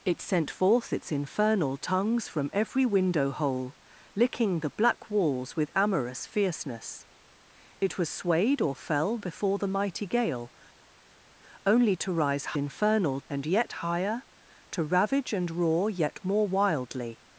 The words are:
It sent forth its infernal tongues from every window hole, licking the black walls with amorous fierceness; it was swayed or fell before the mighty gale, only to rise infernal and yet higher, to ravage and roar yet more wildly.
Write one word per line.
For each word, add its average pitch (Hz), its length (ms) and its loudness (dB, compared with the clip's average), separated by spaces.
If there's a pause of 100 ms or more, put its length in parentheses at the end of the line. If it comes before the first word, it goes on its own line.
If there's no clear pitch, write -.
It 175 160 0
sent 170 300 0
forth 214 420 2
its - 200 -4
infernal 151 640 0
tongues 208 500 -2
from 143 240 -2
every 247 360 0
window 185 420 2
hole, 131 460 -2 (400)
licking 208 460 0
the 147 100 -2
black - 400 0
walls 147 440 0
with 151 200 0
amorous 175 500 -2
fierceness; 165 800 -4 (760)
it 190 200 0
was 175 100 -2
swayed 185 540 2
or 139 120 0
fell 170 440 0
before 196 400 -2
the 196 100 -2
mighty 196 380 -2
gale, 156 440 -2 (1120)
only 214 340 4
to - 140 -4
rise 143 460 0
infernal 151 720 0
and 139 180 -4
yet 185 400 -2
higher, 185 380 -2 (480)
to 175 100 -2
ravage 185 500 2
and 180 200 0
roar 170 400 2
yet 175 320 -2
more 202 240 0
wildly. 135 720 -2 (180)